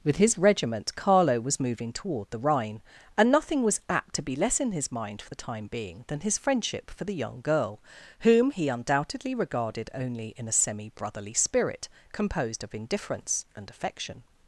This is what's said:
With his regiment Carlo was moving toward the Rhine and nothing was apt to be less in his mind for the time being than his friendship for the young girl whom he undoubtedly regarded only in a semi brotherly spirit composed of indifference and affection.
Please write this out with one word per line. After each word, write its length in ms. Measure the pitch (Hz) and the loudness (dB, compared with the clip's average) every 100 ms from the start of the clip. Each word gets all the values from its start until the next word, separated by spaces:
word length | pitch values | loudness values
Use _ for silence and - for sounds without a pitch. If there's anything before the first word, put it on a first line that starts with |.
With 140 | 151 147 | 0 4
his 180 | 220 | 4
regiment 600 | 202 196 202 127 110 - | 6 6 6 0 -4 -6
Carlo 440 | - - 190 165 120 | -2 6 6 6 2
was 200 | 123 - | 0 -2
moving 320 | 127 117 117 | -2 -2 -6
toward 380 | - 196 131 98 | -6 -4 -4 -4
the 80 | 113 | -2
Rhine 420 | 139 143 107 110 - - - - | 0 0 0 -10 -16 -20 -4 4
and 120 | 233 | 6
nothing 300 | 294 - 294 | 6 4 2
was 200 | 226 - - | 2 0 -2
apt 280 | - - | -4 -2
to 80 | - | -8
be 120 | 147 | -6
less 240 | 131 214 - | -2 0 2
in 120 | 262 | 0
his 200 | 175 131 | -2 -4
mind 300 | 117 104 104 | -6 -6 -10
for 80 | - | -12
the 80 | |
time 320 | - - 113 101 | -12 -8 -8 -6
being 380 | 117 101 87 - | -6 -8 -10 -8
than 140 | 147 | -4
his 180 | 202 - | -2 -2
friendship 500 | - 262 - - - | 0 0 0 -6 -10
for 140 | - | -8
the 120 | 185 | -6
young 260 | 185 110 123 | -4 -6 -6
girl 400 | 143 156 107 107 - - - - | 0 0 0 -6 -18 -20 -20 2
whom 300 | 220 226 262 | 6 8 6
he 180 | 190 143 | 2 -2
undoubtedly 680 | 120 120 139 151 262 262 | -2 2 0 0 -8 -6
regarded 560 | 254 185 123 113 113 110 | -4 -2 -2 -2 -6 -8
only 420 | - 127 120 113 - | -6 -6 -6 -8 -10
in 100 | 113 | -2
a 60 | |
semi 380 | - 117 107 107 | 0 0 -4 -12
brotherly 420 | - 104 - 202 | -10 -8 -8 -6
spirit 560 | 226 - 254 170 - - - _ | -2 0 2 0 -4 -14 -18 _
composed 500 | - 208 170 117 117 | -4 -2 0 -2 -4
of 120 | 104 | -8
indifference 720 | 110 110 208 - 110 - - - - | -8 -4 -6 -4 -8 -4 -6 -6 -16
and 120 | 98 | -16
affection. 540 | - - - - 123 - _ | -8 -8 -8 -12 -12 -18 _